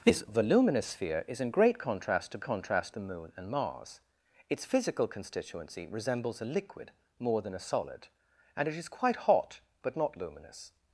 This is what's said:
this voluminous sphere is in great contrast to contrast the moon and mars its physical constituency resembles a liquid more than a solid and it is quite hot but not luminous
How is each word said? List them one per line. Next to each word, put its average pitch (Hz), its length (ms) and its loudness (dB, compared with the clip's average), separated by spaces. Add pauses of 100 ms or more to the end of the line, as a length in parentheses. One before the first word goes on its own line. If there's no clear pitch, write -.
this - 200 6
voluminous 127 640 4
sphere 80 400 -2
is 123 120 -6
in 123 120 0
great 214 260 6
contrast 98 540 0
to 104 80 -8
contrast 98 540 -2
the 110 80 -8
moon 87 360 -8
and 92 140 -10
mars 92 500 -6 (480)
its - 160 -4
physical 170 440 0
constituency 87 840 -8
resembles 117 500 -4
a 110 60 -6
liquid 160 460 -8 (260)
more 113 240 0
than 95 120 -8
a 95 60 -8
solid 71 480 -4 (480)
and 147 120 -2
it 156 80 -4
is 170 120 -10
quite - 280 0
hot - 440 2 (220)
but 127 140 -4
not 156 200 -2
luminous 78 560 -12 (220)